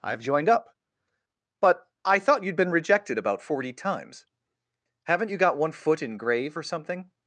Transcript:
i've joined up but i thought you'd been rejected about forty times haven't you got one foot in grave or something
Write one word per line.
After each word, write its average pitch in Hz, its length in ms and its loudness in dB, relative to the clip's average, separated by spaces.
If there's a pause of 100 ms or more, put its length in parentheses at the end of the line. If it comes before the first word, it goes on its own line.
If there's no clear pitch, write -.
i've 113 200 -6
joined 143 280 0
up - 260 2 (840)
but - 300 2 (140)
i 196 160 2
thought 247 240 2
you'd 185 120 -4
been 180 160 2
rejected 170 460 2
about 101 240 -2
forty 131 320 -6
times - 520 -8 (800)
haven't 175 260 -2
you 196 100 -6
got 170 200 2
one 156 140 0
foot 156 300 0
in 113 160 -8
grave 120 400 -2
or 165 60 -8
something 180 480 -10 (160)